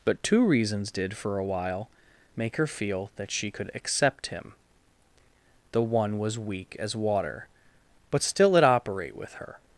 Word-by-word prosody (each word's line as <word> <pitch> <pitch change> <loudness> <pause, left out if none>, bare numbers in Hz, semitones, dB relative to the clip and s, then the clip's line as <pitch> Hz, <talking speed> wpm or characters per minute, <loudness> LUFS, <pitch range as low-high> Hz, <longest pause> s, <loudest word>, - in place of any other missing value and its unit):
But - - 0
two 220 +4 +5
reasons 110 - +2
did 95 +1 -4
for 105 -2 -4
a 95 - -2
while 90 -1 -4 0.5
make 115 0 -4
her 155 0 +2
feel 100 -7 -5
that 100 -1 -9
she 105 - -2
could - - -9
accept - - +1
him. - - -11 1.2
The 115 - +2
one 110 -2 0
was 110 +2 -3
weak 100 -4 -8
as 105 0 -4
water, 105 -4 -2 0.6
but 145 - +1
still 195 -1 +5
it 170 - +9
operate 120 -7 +3
with - - -12
her. - - -14
105 Hz, 165 wpm, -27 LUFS, 100-115 Hz, 1.2 s, it